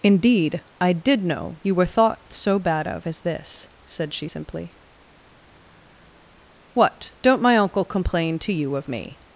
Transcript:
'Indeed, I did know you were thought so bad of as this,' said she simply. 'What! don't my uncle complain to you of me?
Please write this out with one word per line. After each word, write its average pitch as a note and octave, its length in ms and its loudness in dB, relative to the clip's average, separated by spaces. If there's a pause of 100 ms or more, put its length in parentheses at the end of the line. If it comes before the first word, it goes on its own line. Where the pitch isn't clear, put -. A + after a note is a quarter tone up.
'Indeed, G3 580 4 (180)
I F3+ 140 2
did G#3 300 0
know D#3 380 -4
you G3 140 -2
were F3+ 100 4
thought A3+ 340 0 (120)
so - 260 0
bad E3 300 -2
of - 180 -8
as E3 140 -8
this,' - 480 -8 (180)
said - 280 -8
she - 140 -8
simply. D#3+ 500 -10 (2000)
'What! - 360 2 (120)
don't B3+ 180 6
my A#3+ 160 4
uncle G3 280 2
complain E3 560 -2
to G#3 120 -4
you C#3+ 240 -2
of C#3 120 -8
me? A#2+ 300 -10 (160)